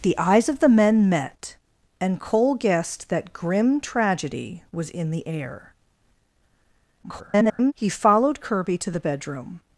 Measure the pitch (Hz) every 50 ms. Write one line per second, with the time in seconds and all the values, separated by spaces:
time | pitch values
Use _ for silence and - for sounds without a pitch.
0 | - 185 - - - 180 196 226 233 - 285 - 320 285 233 214 214 208 226 220
1 | 208 190 180 151 135 131 - _ - - - _ _ _ _ _ _ _ _ _
2 | 180 190 185 - - - - 220 240 269 277 233 - 202 180 165 165 - - -
3 | - - 180 160 - - _ - 175 170 185 202 226 254 277 294 - - - 247
4 | 220 196 180 160 - 139 - 127 120 110 175 170 - _ - 165 165 - - 175
5 | 170 160 160 165 - - 160 156 139 127 - - - - _ _ _ _ _ _
6 | _ _ _ _ _ _ _ _ _ _ _ _ _ _ _ _ _ _ _ _
7 | _ - - - - - - 208 226 220 - - 247 269 285 - 220 190 - -
8 | - 214 208 220 247 285 285 - - - 220 190 175 190 180 180 - 202 170 175
9 | - 160 143 139 - 147 143 135 127 - 180 170 _ _ _